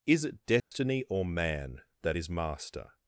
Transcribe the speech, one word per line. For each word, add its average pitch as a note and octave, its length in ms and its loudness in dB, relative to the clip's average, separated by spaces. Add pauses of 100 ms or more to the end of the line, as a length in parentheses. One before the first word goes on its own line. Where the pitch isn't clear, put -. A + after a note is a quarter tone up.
Is D3+ 180 4
it - 220 -8
destiny B2+ 640 2
or F#2+ 160 0
man D#2 580 -2 (180)
that D#2+ 160 0
is D#2+ 140 -2
master D#2+ 640 -4 (160)